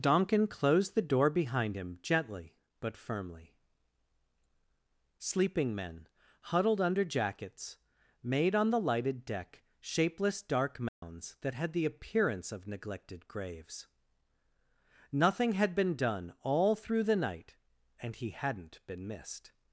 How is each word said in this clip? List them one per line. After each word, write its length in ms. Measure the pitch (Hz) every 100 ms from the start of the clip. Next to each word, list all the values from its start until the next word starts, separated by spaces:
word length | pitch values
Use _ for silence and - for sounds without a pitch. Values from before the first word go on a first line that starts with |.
Donkin 460 | 143 160 190 214 214
closed 480 | - 143 165 196
the 60 | -
door 280 | 160 131 147
behind 480 | 160 135 131 110
him 240 | 98 90 87
gently 540 | - 165 131 95 80 _ _ _
but 160 | 113
firmly. 600 | - - 107 92 82 80 _ _ _ _ _ _ _ _ _ _ _ _ _ _ _ _ _
Sleeping 580 | - 185 190 185 131
men, 320 | 104 90 82 78 _ _ _
huddled 360 | - 170 208 208
under 240 | 175 190
jackets, 720 | 185 131 104 - 98 - - - _ _ _ _
made 320 | 120 135 175
on 140 | 208 220
the 100 | 233
lighted 460 | 170 120 127 131
deck 380 | - 101 - - _ _
shapeless 600 | - - 165 165 202 196
dark 380 | - 131 139 -
mounds 560 | 120 _ 85 82 - -
that 140 | 139
had 180 | 123 165
the 120 | 165
appearance 680 | 156 - - 220 180 98 -
of 160 | 101 92
neglected 600 | 101 107 95 - 87 -
graves. 600 | 107 92 82 80 - - _ _ _ _ _ _ _ _ _ _ _ _
Nothing 420 | 139 175 190 240
had 220 | 190 202
been 200 | 180 190
done 380 | 156 123 101 87 -
all 320 | 135 147 196
through 280 | 214 - 226
the 120 | 214
night 420 | 208 123 82 - _ _ _ _ _
and 140 | 120
he 140 | 113 117
hadn't 500 | - 139 107 80 - -
been 200 | 92 98
missed. 440 | 98 - - - _ _